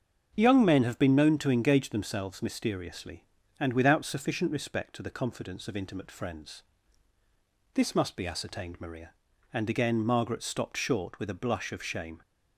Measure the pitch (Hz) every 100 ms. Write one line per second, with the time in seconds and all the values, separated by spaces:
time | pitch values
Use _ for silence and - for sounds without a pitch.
0 | _ _ _ - 233 269 202 143 117 113
1 | 135 135 151 151 143 120 117 139 - 110
2 | - 107 95 - 110 - 117 95 87 -
3 | - 85 _ _ _ _ 139 123 131 156
4 | - 139 - - 175 147 - 104 - -
5 | 98 - 127 - 110 92 - 101 95 95
6 | - - 95 80 76 - _ _ _ _
7 | _ _ _ _ _ _ _ - 247 180
8 | 123 - 90 82 - - 87 87 85 82
9 | 82 _ _ _ _ 120 107 117 117 117
10 | 110 120 117 117 - - 117 - - 117
11 | 85 - 101 95 123 107 - 98 - 98
12 | 82 80 _ _ _